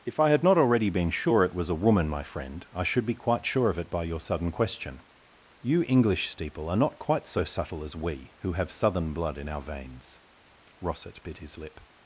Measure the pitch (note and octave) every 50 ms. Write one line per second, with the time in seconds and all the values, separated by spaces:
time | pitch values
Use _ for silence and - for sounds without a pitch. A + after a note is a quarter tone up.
0 | _ B2 - - D#3 D3+ D3+ C#3+ B2 F3+ F#3+ F3 D3 A#2+ A#2+ A2+ A2 G2+ F2 F#2
1 | E2+ E2 E2 - - B2+ A#2 G#2+ F#2 F2+ - F2+ E2+ D#2+ F2 D#2+ F#2+ A2+ A2 F#2+
2 | D#2+ D#2 D2 D2 D2 - - D#2 C#2 C2+ C2+ C2+ - - - F2 F2+ - - B2+
3 | A2 A2+ A#2 - - B2+ A#2 - - - - C3 B2 G#2+ E2+ E2+ E2+ - - F2
4 | E2+ E2+ E2 D#2+ - - F2+ D#2 E2+ E2+ D#2+ - A#2 - - - - - C2 -
5 | - _ _ _ _ _ _ _ _ _ _ _ - A#2+ D3+ F3 E3 - C3 C3
6 | A#2 G#2+ F#2 - - - - - E2 D2+ - D#2 D2+ E2 F2 G#2 C#3 - - -
7 | - - D#3 - - - - G#2+ F2 - - - - - F2+ D#2 D2+ D2+ D2+ D#2+
8 | D#2 E2+ D2+ C2+ C2+ - - _ - F#2 E2 G2 F2+ F2 - - A2+ G#2+ F2 F2+
9 | E2 D#2+ D2 E2 E2+ D#2 D2 C#2+ C#2+ D2+ D2+ D2 C2 C#2+ D2 C#2 C2+ B1+ B1+ B1+
10 | - - - - _ _ _ _ _ _ _ _ - - _ _ F#2 E2+ D#2 -
11 | - - - - - F2 D#2 - D#2+ D2+ - D#2 D#2 D2+ - - - _ _ _
12 | _